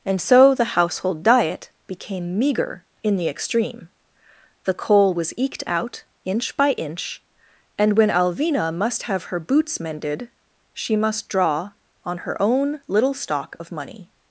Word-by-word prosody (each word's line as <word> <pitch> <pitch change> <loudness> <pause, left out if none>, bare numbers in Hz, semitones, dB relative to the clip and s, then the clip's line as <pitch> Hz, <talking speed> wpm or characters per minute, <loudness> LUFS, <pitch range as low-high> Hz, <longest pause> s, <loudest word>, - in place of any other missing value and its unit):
And 195 -2 -1
so 265 +4 +8
the 235 -2 0
household 175 -1 0
diet 235 -5 +3 0.2
became 185 -1 -6
meagre 245 -9 -1 0.2
in 210 -2 +2
the 170 -3 -1
extreme, 230 -1 -2 0.8
the 190 - +1
coal 200 0 +4
was 170 -2 -3
eked 265 +2 -3
out 175 +8 -3 0.2
inch 205 +6 -2
by 280 0 +3
inch, 160 - -7 0.5
and 210 0 +3
when 220 -1 +6
Alvina 180 - +1
must 205 +8 -1
have 190 -5 -3
her 175 - -4
boots 305 - +1
mended 155 +6 -6 0.4
she 220 - -2
must 220 +1 -1
draw 180 -1 0 0.3
on 175 0 -5
her - - -6
own 275 +7 +1
little 240 +7 +2
stock 150 - -5
of 170 +1 -13
money. 175 +5 -11
195 Hz, 150 wpm, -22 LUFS, 175-240 Hz, 0.8 s, so